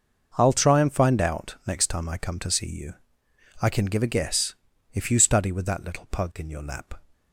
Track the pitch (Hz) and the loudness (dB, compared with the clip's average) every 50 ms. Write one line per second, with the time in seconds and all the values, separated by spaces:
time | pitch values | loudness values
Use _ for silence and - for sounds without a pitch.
0 | _ _ _ _ _ _ - - 117 131 131 - - 143 143 147 151 143 - - | _ _ _ _ _ _ 2 4 4 4 4 4 4 4 6 6 4 2 4 4
1 | 131 131 127 107 87 85 78 - - - - - _ - 90 85 - - - 85 | 4 4 4 4 2 0 0 -4 -8 -12 -20 -10 _ -6 -2 -2 -2 -2 -2 -6
2 | 82 82 82 90 - - 87 87 - 92 - - - 82 82 80 71 73 - _ | -4 -6 -6 -6 -6 -6 -6 -6 -4 -4 -4 -4 -4 -6 -8 -10 -10 -12 -14 _
3 | _ _ _ _ _ _ _ _ _ _ _ - - 113 - - 101 95 101 107 | _ _ _ _ _ _ _ _ _ _ _ -2 -2 0 2 2 0 0 0 0
4 | 120 120 - 95 78 69 - - - - - _ _ _ _ _ _ _ - 107 | 0 0 0 -2 -2 0 -2 -2 -2 -2 -6 _ _ _ _ _ _ _ -6 -6
5 | - - 120 120 - - - 107 95 98 90 95 92 101 95 - - 90 87 - | -2 0 4 4 4 4 4 2 2 0 -4 -2 -4 -4 -6 -6 -6 -10 -10 -12
6 | - _ - - 95 85 - - 80 80 78 76 73 71 67 - - _ - - | -8 _ -4 -4 -4 -6 -6 -10 -10 -10 -10 -10 -10 -8 -10 -10 -10 _ -16 -16
7 | - _ _ _ _ _ | -16 _ _ _ _ _